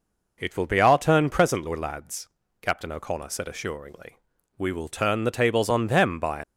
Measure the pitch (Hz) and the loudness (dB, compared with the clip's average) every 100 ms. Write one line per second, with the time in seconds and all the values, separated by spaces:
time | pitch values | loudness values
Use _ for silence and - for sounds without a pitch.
0 | _ _ _ _ 92 - 87 98 110 143 | _ _ _ _ -8 -6 0 6 6 6
1 | - 156 151 - 175 104 78 80 78 73 | 6 4 4 2 2 2 -2 -4 -4 -8
2 | - - - _ _ _ - 87 82 78 | -10 -14 -14 _ _ _ -4 -4 -4 -10
3 | - 82 69 - - - 95 73 71 - | -6 -8 -6 -8 -8 -8 -8 -8 -14 -18
4 | - _ _ _ _ _ 92 85 80 - | -20 _ _ _ _ _ -4 -4 -8 -2
5 | 107 110 113 - 120 110 110 120 110 165 | 0 0 -2 0 2 2 2 0 2 2
6 | 147 82 80 73 76 | 2 0 -4 -4 -10